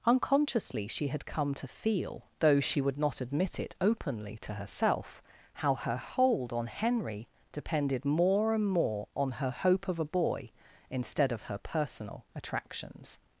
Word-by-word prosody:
Unconsciously 240 - +3
she 140 +5 -1
had 150 - -5
come 145 -2 -1
to 140 - -3
feel, 210 - -3
though 150 -3 +6
she 140 +1 +2
would 135 0 -1
not 150 -2 -1
admit 145 +9 -1
it - - -5
openly 140 - -1
to 105 - -6
herself, 105 - +2 0.3
how - - +1
her - - -3
hold 250 - +1
on 120 0 -2
Henry 165 - -2 0.2
depended 145 -3 -2
more 190 +9 +3
and 215 -1 +1
more 135 - 0
on 140 -2 -1
her 130 +1 -2
hope 185 +8 +2
of 180 -3 -2
a 160 - 0
boy 170 +3 -1 0.4
instead 130 +2 +3
of 115 -3 -4
her 100 - -6
personal 145 -9 -2
attractions. - - -1
145 Hz, 155 wpm, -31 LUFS, 125-190 Hz, 0.4 s, though